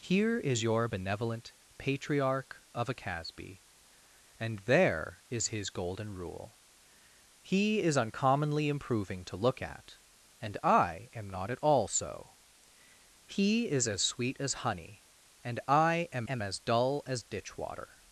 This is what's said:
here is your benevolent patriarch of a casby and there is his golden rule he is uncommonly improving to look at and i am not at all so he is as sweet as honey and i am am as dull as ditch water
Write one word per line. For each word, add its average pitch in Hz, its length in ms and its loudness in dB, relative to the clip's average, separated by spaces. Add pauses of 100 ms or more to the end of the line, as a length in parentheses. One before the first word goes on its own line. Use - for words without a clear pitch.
here 220 360 2
is 120 240 0
your 113 240 2
benevolent 107 640 -2 (260)
patriarch 135 840 -2 (120)
of 117 140 -2
a 131 60 -4
casby 92 720 -10 (760)
and 113 200 -4
there 107 720 2
is 117 200 -4
his 104 200 -6
golden 98 460 -6
rule 85 420 -10 (880)
he 208 380 2
is 156 160 2
uncommonly 143 720 2
improving 104 560 -2
to - 100 -8
look 113 260 2
at - 360 -12 (440)
and 104 220 -8
i 120 500 2
am 107 160 -10
not 95 220 -6
at 127 100 -6
all 139 280 4
so - 480 -6 (920)
he 214 400 2
is 135 220 2
as 101 120 -2
sweet 127 380 -2
as 139 240 -4
honey 104 400 -4 (400)
and 120 240 -4
i 165 460 4
am 117 160 -4
am 123 140 -2
as 98 160 -4
dull 127 480 2
as 127 160 -4
ditch - 340 -10
water - 400 -8 (140)